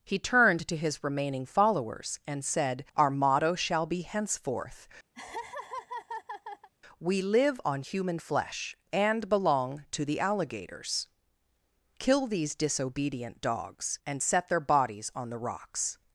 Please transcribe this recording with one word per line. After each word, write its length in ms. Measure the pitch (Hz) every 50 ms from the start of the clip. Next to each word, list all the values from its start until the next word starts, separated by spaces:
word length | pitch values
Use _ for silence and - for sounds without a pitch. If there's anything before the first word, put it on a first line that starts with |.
| _
He 160 | - 196 185
turned 480 | - - 254 247 240 208 170 165 160
to 80 | - 170
his 280 | 151 170 156 143 - -
remaining 420 | 143 143 143 143 143 135 131 127
followers 720 | - - 196 202 220 214 151 117 110 - - - - - - _
and 180 | - 143 143 135
said:" 420 | - - 170 147 131 127 131 135 - _
Our 160 | - 151 139
motto 420 | 139 139 139 139 135 143 160 160 180
shall 320 | 170 - - 180 160 165
be 160 | 156 170 180
henceforth, 880 | 160 - - 214 214 196 - - - 143 120 98 - - - - - - - - - _ _ 247 - - - 440 466 - - - - - 494 480 453 _ 494 453 - _ 466 440 - - 427 392 _ 427 403 _ - 381 _ _ - - -
We 240 | _ 160 175 196 190
live 380 | 185 196 208 240 269 294 269 240 -
on 160 | 151 139 139
human 400 | 139 - - 196 185 185 170
flesh 580 | 165 - - 151 131 90 - - - - - - _ _ _
and 360 | - 185 202 214 220 226 214 185
belong 560 | 208 202 190 165 147 135 127 127 139 151 143 _
to 120 | - - 147
the 140 | 139 151 -
alligators/ 920 | - 190 214 202 170 127 117 104 90 - - - - - - - - _ _ _ _ _ _ _ _ _ _ _ _ _ _ _ _ _ _ _
Kill 260 | - 262 262 285 269
these 300 | 233 214 175 151 147 -
disobedient 840 | - 151 143 - - 135 131 127 147 143 143 135 123 120 117 - -
dogs, 600 | - 127 117 104 87 95 - _ - - - - _
and 200 | 151 143 135
set 260 | - - - 180 180
their 140 | - 180 170
bodies 500 | 143 - 147 143 127 117 104 104 110 - -
on 140 | 135 123
the 100 | 117 120
rocks." 600 | 117 117 - - - - _ - - - - - _ _ _